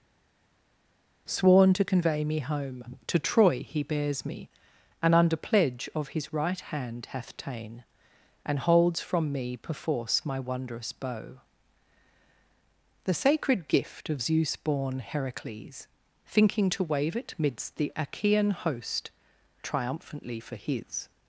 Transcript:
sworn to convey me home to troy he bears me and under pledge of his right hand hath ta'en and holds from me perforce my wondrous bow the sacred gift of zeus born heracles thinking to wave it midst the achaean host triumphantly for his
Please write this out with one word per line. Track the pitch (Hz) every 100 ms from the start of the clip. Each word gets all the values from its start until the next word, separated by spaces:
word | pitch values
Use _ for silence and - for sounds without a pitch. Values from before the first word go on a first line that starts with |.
| _ _ _ _ _ _ _ _ _ _ _ _ -
sworn | - 185 185 190
to | 185
convey | 185 185 165 151
me | 151 156
home | 131 147 139 127 120 135 -
to | 165
troy | - - 196 123
he | - 156
bears | 143 151 147 139
me | 139 - - _ _ _ _ _
and | 165
under | 165 170
pledge | 160 - 214 147 123 -
of | 156 143
his | 160 -
right | 156 156 190
hand | - 147 123 120 -
hath | 131 -
ta'en | - - 120 110 117 - _ _ _ _ _
and | - 143
holds | 170 170 175 165
from | - 170 156
me | 139 123 123
perforce | - 147 - 135 117 -
my | 147 135
wondrous | 127 127 127 117 117
bow | - 131 113 117 131 _ _ _ _ _ _ _ _ _ _ _ _ _ _ _ _
the | -
sacred | 175 262 311 - 226 156
gift | 143 - - -
of | 143
zeus | 117 160 156
born | - - 143 135 131
heracles | - 151 131 - 131 107 113 - - _ _ _ _
thinking | 220 208 - 190
to | -
wave | 165 143 151 202
it | - -
midst | 151 123 - -
the | 147 -
achaean | 151 - 208 208 208
host | 190 170 120 - - - _ _ _ _ _
triumphantly | - 139 123 151 - 147 - 117
for | - 120
his | - 123 - - - _